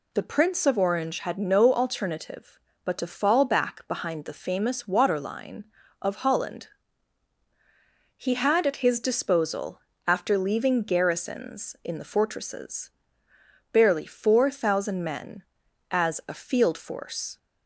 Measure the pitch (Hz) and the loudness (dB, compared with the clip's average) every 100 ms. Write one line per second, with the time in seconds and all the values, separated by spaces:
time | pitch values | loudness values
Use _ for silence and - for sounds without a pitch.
0 | _ - - - 359 359 294 233 185 170 | _ -6 -2 0 0 2 0 2 0 0
1 | 165 160 180 180 185 190 240 - 254 - | -4 -6 -6 -4 2 4 6 4 -2 -2
2 | 185 160 - - _ _ _ _ - 175 | -6 -6 -10 -14 _ _ _ _ -6 -4
3 | 170 - 202 240 262 180 - - - - | -6 0 2 4 4 2 0 -10 -10 -6
4 | 170 160 147 - - 185 220 254 - 190 | -6 -8 -10 -10 -4 -2 -2 -4 -2 2
5 | 262 151 143 - 50 196 - _ _ _ | 2 0 -6 -10 -12 -14 -16 _ _ _
6 | 196 202 262 226 - - - _ _ _ | -4 -2 0 0 -2 -8 -16 _ _ _
7 | _ _ _ _ _ _ _ _ _ _ | _ _ _ _ _ _ _ _ _ _
8 | _ _ - 254 262 330 294 277 247 240 | _ _ -2 0 2 2 0 2 2 2
9 | 254 233 - 170 160 90 69 - _ _ | -4 -4 2 2 2 -4 -8 -12 _ _
10 | - 180 - 196 190 220 262 254 214 175 | -2 0 2 0 2 0 2 0 2 2
11 | 180 170 - - - 202 - - - 160 | 2 0 -6 -10 -12 -14 -14 -12 -8 -8
12 | 147 202 214 - - - - - - _ | -2 0 0 -2 -10 -12 -10 -12 -14 _
13 | _ _ _ _ _ _ _ 226 226 160 | _ _ _ _ _ _ _ 6 6 4
14 | 156 - 214 220 269 - 220 202 202 190 | -2 -2 4 6 4 2 0 2 0 -4
15 | 165 143 - - _ _ _ _ _ 180 | -4 -6 -10 -16 _ _ _ _ _ 0
16 | 165 160 - - - 247 180 160 - - | 0 -2 -10 -14 -2 2 2 2 -10 -10
17 | - - - - _ _ | -10 -10 -10 -14 _ _